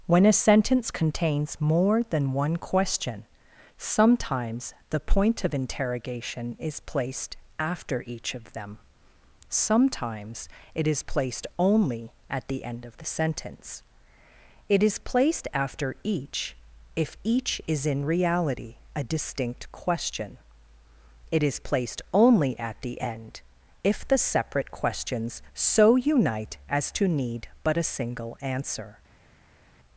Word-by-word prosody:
When 175 +2 +7
a 215 - +9
sentence 220 +4 +6
contains 155 -2 0
more 175 +9 +4
than 150 - -1
one 145 +5 0
question, 190 +2 -1 0.5
sometimes 130 - +2 0.2
the 155 - 0
point 205 +7 +1
of 180 - 0
interrogation 125 -2 -4
is 155 -3 -5
placed 130 -3 -4 0.2
after 155 -6 -3
each 120 +1 -6
of 115 -3 -14
them, 105 +1 -10 0.7
sometimes 115 - +1 0.2
it 160 -1 -1
is 150 -4 +1
placed 130 -3 -3
only 175 - +2 0.2
at 135 -1 -4
the 135 -1 -5
end 120 0 -8
of 120 -1 -15
the 160 - -16
sentence. 160 0 -4 0.8
It 200 -1 +4
is 215 -1 +4
placed 270 +7 +1
after 135 0 -2
each, 155 - -3 0.4
if 160 -3 -2
each 245 +4 +1
is 155 -3 -1
in 145 -2 0
reality 165 -7 0 0.2
a 145 - -2
distinct 130 -3 -4
question; 175 -2 -3 0.9
it 160 -2 +3
is 145 -2 +1
placed 125 -2 -2
only 205 - +6
at 115 -2 -7
the 125 -2 -7
end, 115 -3 -7 0.4
if 200 +2 +1
the 270 - +5
separate - - 0
questions 115 -2 -3
so 220 +2 +7
unite 230 - +2
as 145 -1 0
to 200 - +2
need 125 -9 -2
but 155 +1 +2
a 170 - +2
single 120 -5 -4
answer. 135 0 -5
150 Hz, 125 wpm, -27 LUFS, 125-190 Hz, 0.9 s, a